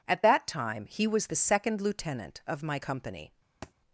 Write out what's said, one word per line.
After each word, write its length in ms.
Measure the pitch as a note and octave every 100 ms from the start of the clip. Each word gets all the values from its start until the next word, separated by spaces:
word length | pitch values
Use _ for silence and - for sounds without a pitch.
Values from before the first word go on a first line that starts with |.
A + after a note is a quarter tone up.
| -
At 180 | F3+
that 240 | G#3+ C4 -
time 380 | D#3+ A#2 A2 G#2
he 200 | - G#3+
was 220 | G#3+ -
the 80 |
Second 460 | D3+ - G3+ A3+ G#3+
Lieutenant 640 | G#3 G3+ E3 B2+ D#2+ - -
of 160 | D3
my 160 | D#3 C#3+
company. 580 | - C3 A#2+ F2+ D#2 _ _ _ - _ _